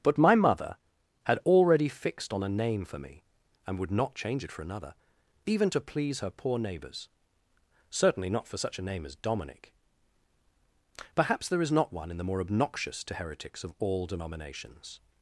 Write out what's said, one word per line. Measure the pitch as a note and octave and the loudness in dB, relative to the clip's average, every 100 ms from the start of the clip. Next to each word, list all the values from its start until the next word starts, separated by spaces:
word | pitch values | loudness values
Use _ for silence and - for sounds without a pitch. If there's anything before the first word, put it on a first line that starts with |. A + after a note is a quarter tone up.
But | - D3 | 4 6
my | D#3+ | 8
mother | A3+ F3 F#2+ - - _ _ _ _ | 8 6 4 -4 -10 _ _ _ _
had | - A#2+ | 0 2
already | - F#3 F3 D#3+ D3 | 6 6 8 6 4
fixed | - F3 - - | -2 -6 -6 -6
on | G2+ | -4
a | G2 | -2
name | G2+ A2+ G#2+ | 0 0 -2
for | F2+ C#2+ | -6 -10
me | C#2 D#2 _ _ _ _ - | -14 -18 _ _ _ _ -8
and | F#2 | -4
would | F2+ | -2
not | G2+ C3 | 0 0
change | - G#2 C3 | -4 -6 -6
it | D#2+ | -6
for | - | -10
another, | D#2+ G2+ C#2+ - _ _ _ _ | -10 -10 -12 -18 _ _ _ _
even | - G#3+ G3+ | -4 2 2
to | D3 | 0
please | - D3+ D3 C3+ | -2 -4 -4 -4
her | G2 | -6
poor | - C3+ B2 | -4 -2 -2
neighbours | G#2+ E2+ C2+ - - _ _ _ _ _ _ _ _ | -2 -6 -10 -14 -16 _ _ _ _ _ _ _ _
certainly | - F#3+ G2 F#2 | 2 2 2 -2
not | A2 - | -4 -4
for | |
such | G2 - - | -8 -6 -6
a | F#2 | -6
name | F#2+ | -6
as | D2 - | -10 -8
Dominic; | A2 A2 C#2+ - - _ _ _ _ _ _ _ _ _ _ _ _ - - | -4 -4 -4 -14 -20 _ _ _ _ _ _ _ _ _ _ _ _ -20 -2
perhaps | - D#3 - - | 0 2 0 0
there | F3 | -2
is | D#3 | 2
not | D3+ D3 | 2 2
one | E2+ D#2+ | -4 -8
in | E2+ | -6
the | F2+ | -2
more | F#2+ | -2
obnoxious | F2+ G#2 C#3+ - - - | 0 2 2 -2 -8 -10
to | - | -10
heretics | G2+ E2+ D2+ - - | -8 -8 -10 -14 -12
of | F2+ - | -12 -4
all | G2+ F#2+ F2 | -2 -2 -2
denominations. | F2+ E2 D#2+ D2 - - - - - _ _ | -6 -6 -8 -10 -14 -16 -18 -20 -20 _ _